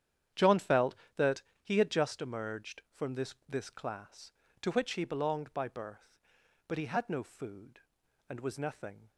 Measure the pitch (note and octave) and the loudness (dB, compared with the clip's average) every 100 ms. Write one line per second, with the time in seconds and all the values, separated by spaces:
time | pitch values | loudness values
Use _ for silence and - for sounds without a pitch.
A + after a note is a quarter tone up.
0 | _ _ _ - F#3+ G3 - C3 B2+ - | _ _ _ 6 6 6 6 4 4 -2
1 | - - C#3 C3+ _ _ - G3+ G#3 E3 | -14 2 2 2 _ _ 0 2 4 2
2 | D3 - C3+ A#2 A2 A2 G#2+ - _ _ | 0 -2 -6 -4 -4 -6 -10 -18 _ _
3 | C#3 C3 C3 - - C#3 - - B2 G2+ | -6 -4 -6 -8 -6 -6 -6 -8 -6 -6
4 | G#2 - - _ _ _ - A#3+ B3 - | -12 -20 -20 _ _ _ -2 0 -2 -4
5 | E3+ C#3+ D3+ D3+ C#3+ - B2+ A#2+ G#2+ G#2 | -4 0 0 -2 -4 -4 -4 -6 -10 -12
6 | _ _ _ _ _ _ - D#3+ C#3+ F#3+ | _ _ _ _ _ _ -8 -6 -2 -2
7 | A#3 C#3+ A2+ - A#2+ G2 A#2+ - _ _ | -2 -4 -4 -10 -10 -10 -18 -20 _ _
8 | _ _ _ B2+ C3 B2 D3 - G#2 G#2 | _ _ _ -6 -6 -4 -6 -6 -12 -12
9 | A2 | -20